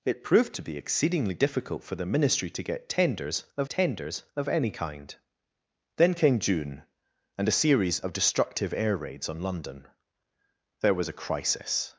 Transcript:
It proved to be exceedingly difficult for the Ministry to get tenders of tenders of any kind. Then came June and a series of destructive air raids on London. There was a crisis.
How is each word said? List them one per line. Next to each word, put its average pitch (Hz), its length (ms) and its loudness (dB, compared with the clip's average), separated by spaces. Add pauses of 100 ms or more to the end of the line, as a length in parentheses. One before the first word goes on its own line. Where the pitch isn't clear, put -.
It 123 200 -2
proved 226 320 4
to - 80 -6
be 76 140 -4
exceedingly 135 580 0
difficult 131 480 -2
for - 120 -8
the 87 120 -4
Ministry 117 440 0
to - 120 -10
get - 260 -6
tenders 95 560 0 (100)
of 139 140 -2
tenders 101 640 -2
of 143 140 -2
any 143 220 0
kind. 73 440 -8 (840)
Then 175 160 6
came 135 260 4
June 73 440 0 (540)
and 101 100 2
a - 140 2
series 107 380 4
of 92 140 -6
destructive - 600 0
air 107 220 0
raids 71 340 -8
on 80 120 -6
London. 73 460 -6 (920)
There 101 140 6
was 85 140 -2
a - 100 -12
crisis. - 680 -4 (100)